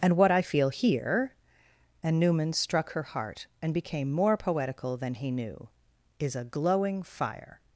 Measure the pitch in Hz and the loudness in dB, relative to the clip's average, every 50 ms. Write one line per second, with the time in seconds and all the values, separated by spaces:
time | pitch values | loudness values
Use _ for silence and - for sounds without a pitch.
0 | - 180 175 170 196 185 180 185 180 - - 147 139 135 - - - 240 156 117 | 4 4 6 6 6 6 6 4 2 2 2 4 4 2 2 2 2 2 2 2
1 | - 123 160 220 262 262 _ _ _ _ _ _ _ _ _ _ _ _ _ _ | 0 0 0 0 0 -2 _ _ _ _ _ _ _ _ _ _ _ _ _ _
2 | - 160 160 160 170 175 170 160 156 160 160 - - - - 160 156 - - 160 | -2 0 2 4 4 4 4 2 0 -2 -2 -4 -4 0 -2 -2 -2 -2 -6 -8
3 | 147 - - 139 110 104 - - - _ _ _ - 160 151 170 - - - 147 | -8 -6 -6 -6 -6 -6 -10 -14 -18 _ _ _ -4 -2 -2 -2 -4 -4 -6 -4
4 | 135 139 143 165 190 214 214 208 - 190 170 151 135 131 131 - - 127 127 120 | -2 -2 0 2 2 2 2 0 0 -2 -2 -2 -2 -4 -6 -6 -6 -6 -4 -4
5 | 135 123 127 110 135 135 127 127 117 107 78 - - - _ _ _ _ _ _ | -4 -6 -6 -4 -4 -4 -4 -4 -4 -6 -10 -12 -16 -20 _ _ _ _ _ _
6 | _ _ _ _ 151 135 117 127 120 120 - 147 151 175 190 196 196 196 196 190 | _ _ _ _ -4 -4 -4 -6 -8 -6 -6 -2 0 2 2 2 0 -2 -4 -6
7 | 175 - - - 143 110 - - - - - _ _ _ _ | -8 -12 -6 -6 -6 -6 -6 -10 -16 -18 -20 _ _ _ _